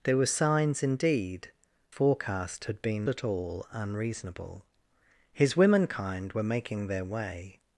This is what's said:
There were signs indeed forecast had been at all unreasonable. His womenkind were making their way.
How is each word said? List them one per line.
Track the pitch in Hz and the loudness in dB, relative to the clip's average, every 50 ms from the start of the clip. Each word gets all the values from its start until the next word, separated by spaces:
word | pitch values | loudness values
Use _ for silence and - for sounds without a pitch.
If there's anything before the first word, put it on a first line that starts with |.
| _ | _
There | 135 131 | 2 4
were | 131 135 | 4 4
signs | 127 - - 160 151 151 151 151 151 139 - | 2 2 2 2 4 4 4 4 2 2 0
indeed | 147 135 131 131 - 165 156 120 95 92 92 90 - - _ _ _ _ _ _ _ _ | 0 0 0 2 2 2 2 0 -2 -4 -8 -10 -14 -18 _ _ _ _ _ _ _ _
forecast | - - 135 143 135 - - 107 98 92 90 92 - - - | -2 2 4 4 4 2 0 -4 -2 -2 -4 -6 -10 -10 -8
had | - 101 - | -8 -8 -4
been | - 113 107 104 104 | -2 -2 -2 0 -2
at | 120 123 - - | -2 -2 -2 -2
all | 110 101 90 90 87 87 90 - - | -2 -2 -2 -2 -4 -6 -8 -8 -8
unreasonable. | - 113 107 101 104 104 110 117 110 - - 92 87 - 90 87 90 95 _ _ _ _ _ _ _ _ _ _ _ _ _ _ _ | -8 -6 -6 -4 -4 -4 -4 -4 -4 -6 -10 -10 -10 -10 -12 -12 -14 -16 _ _ _ _ _ _ _ _ _ _ _ _ _ _ _
His | - 143 131 - | 2 4 4 6
womenkind | 165 190 202 208 196 180 - - - 101 95 95 92 95 98 | 6 6 8 8 6 4 2 -2 -6 -4 -4 -4 -6 -6 -4
were | - 113 | -2 -2
making | 107 107 117 120 - - 107 104 101 | 0 0 -2 -2 -2 -4 -6 -4 -2
their | 95 98 95 92 | -2 -2 -4 -2
way. | 92 104 113 107 92 90 87 90 98 - _ _ _ _ | -4 -4 -6 -6 -6 -8 -10 -12 -14 -18 _ _ _ _